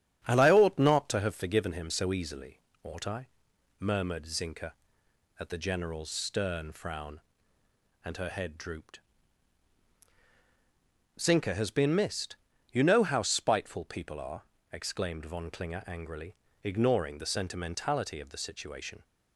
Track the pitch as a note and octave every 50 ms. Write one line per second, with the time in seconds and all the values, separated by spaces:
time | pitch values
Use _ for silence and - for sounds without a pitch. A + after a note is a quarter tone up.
0 | _ _ _ _ _ - A#2+ B2 C3+ D#3 F#3 G#3 G#3 F3+ - - C3+ D3 D3+ C#3+
1 | - - - G#2 G2 A2 - - - F2+ F#2 A2 F#2 F#2 D#2 E2+ E2+ E2 - -
2 | G2 F#2 G2 F#2 E2+ D2 C#2+ C2+ C2+ C2 - _ _ _ _ _ _ D#2+ D#2+ -
3 | - G#2 G#2 B2 C3 _ _ _ _ _ _ _ _ _ _ _ F#2 G2+ G#2 G2
4 | F#2 F2+ E2+ D#2+ D2+ D#2+ D#2 - F2+ E2 D2+ - - E2 - _ _ _ _ _
5 | _ _ _ _ _ _ _ - F#2+ - F2+ E2+ D#2+ F#2+ F#2 F2+ F2 E2 E2 D#2
6 | D#2 - - - - - - G#2+ G2+ F#2 F2 E2 D#2 D#2 D#2 - - E2+ D#2+ D2+
7 | D2+ D2 D2+ D2+ _ _ _ _ _ _ _ _ _ _ _ _ _ _ _ _
8 | _ F2 E2 - F#2 F2 - G2+ F#2 E2+ D#2 D#2+ - F2 E2 D#2 - _ - -
9 | _ _ _ _ _ _ _ _ _ _ _ _ _ _ _ _ _ _ _ _
10 | _ _ _ _ _ _ _ _ _ _ _ _ _ _ _ _ _ _ _ _
11 | _ _ _ - - - E3+ D#3+ - A2 F2 F#2+ A2+ G2 - C#3 C#3 C#3+ D#3+ G3
12 | G#3+ C#3 - - - - - _ _ _ _ _ _ _ - A#2+ C#3 E3 G3+ A#3+
13 | G#3+ E3+ D3 A#2+ G#2+ - - - _ - A2 G2+ - - - F#2+ D#2+ _ - F#2
14 | E2 - D2+ D2 C2 C2 D#2 - _ _ _ _ _ _ - F2 - - - -
15 | G2 F2 E2 D#2+ D#2 D#2 E2+ E2+ E2 E2 - - F#2+ E2 E2+ F2 - - F2 E2+
16 | E2 D2+ E2 D#2 D#2+ F2 - _ _ _ _ _ - G#2 F2+ G#2+ A#2 B2+ B2+ G#2
17 | D#2+ D2 D2 D2 - - - A2+ F#2+ F2+ - F2+ E2+ E2 E2+ - - - D3 C#3
18 | G#2 - - D2+ C#2+ C#2+ - - - - - - - D2+ C#2+ C2+ - - - -
19 | _ _ _ _ _ _ _